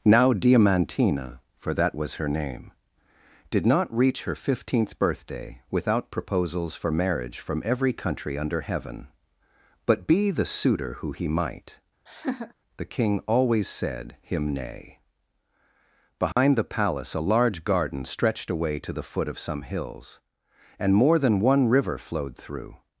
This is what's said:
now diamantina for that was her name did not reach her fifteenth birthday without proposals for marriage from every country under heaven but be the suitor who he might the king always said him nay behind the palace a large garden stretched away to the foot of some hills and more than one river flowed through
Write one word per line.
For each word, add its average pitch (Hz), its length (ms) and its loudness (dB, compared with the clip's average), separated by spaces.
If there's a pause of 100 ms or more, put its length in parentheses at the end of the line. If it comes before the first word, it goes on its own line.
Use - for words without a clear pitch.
now 123 300 6
diamantina 92 1080 2 (140)
for 78 200 -4
that 85 180 0
was 73 220 -6
her 78 120 -4
name 71 440 -4 (800)
did 98 160 2
not 135 280 2
reach 127 280 2
her 87 100 -4
fifteenth - 640 -2
birthday 64 720 -4
without 107 400 -2
proposals 87 680 -2
for 85 160 -4
marriage 78 460 -2
from 78 260 -4
every 123 300 -2
country 76 420 -4
under 76 260 -4
heaven 65 480 -8 (760)
but - 220 2
be 196 240 4
the 127 140 0
suitor 71 480 0
who 80 180 -6
he 85 160 -4
might 76 520 -4 (1000)
the 87 80 -6
king 104 420 0
always 117 400 2
said 60 540 -6
him 76 320 -2
nay 57 460 -8 (1200)
behind 123 380 4
the 107 60 2
palace 80 500 -2
a 80 80 -2
large 107 440 0
garden 73 400 0
stretched - 440 -2
away 80 300 -2
to 82 140 -8
the 71 100 -4
foot 82 240 -4
of 71 120 -8
some 73 240 -6
hills 65 580 -8 (580)
and 98 160 4
more 147 240 6
than 110 220 2
one 131 260 4
river 110 300 2
flowed 69 400 -6
through 55 400 -10 (220)